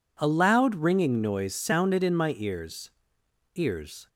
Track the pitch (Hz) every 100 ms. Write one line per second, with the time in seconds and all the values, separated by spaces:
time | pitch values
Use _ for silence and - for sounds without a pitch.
0 | _ - 151 156 185 233 262 190 160 190
1 | 160 120 107 98 98 - - 165 190 185
2 | 180 170 160 101 104 87 80 - - _
3 | _ _ _ _ _ - 151 85 73 -
4 | -